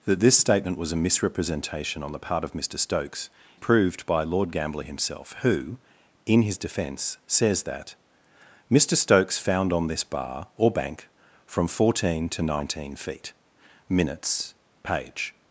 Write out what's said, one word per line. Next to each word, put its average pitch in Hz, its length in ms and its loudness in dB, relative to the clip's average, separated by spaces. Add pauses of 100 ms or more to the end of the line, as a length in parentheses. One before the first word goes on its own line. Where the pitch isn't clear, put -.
That 95 140 2
this 120 180 6
statement - 420 2
was 80 120 -4
a 82 60 0
misrepresentation 80 1040 -2
on 73 100 -8
the 73 80 -10
part 82 240 -4
of 76 120 -10
Mister - 220 -6
Stokes, - 520 -4 (260)
proved 101 500 2
by 82 160 2
Lord 85 300 0
Gambler 76 320 -2
himself, - 580 -8
who, 87 380 0 (440)
in 113 200 6
his 104 120 -2
defence, 76 720 -6
says 104 380 2
that" 69 320 -10 (760)
Mister 143 240 4
Stokes - 460 4
found 92 320 2
on 85 160 0
this 80 160 -4
bar 65 520 -8
or 113 140 4
bank 76 400 -4 (380)
from 87 180 0
fourteen 85 640 0
to - 140 -4
nineteen 73 500 -4
feet - 380 -12 (560)
{Minutes, - 680 -2 (300)
page. - 500 -6 (160)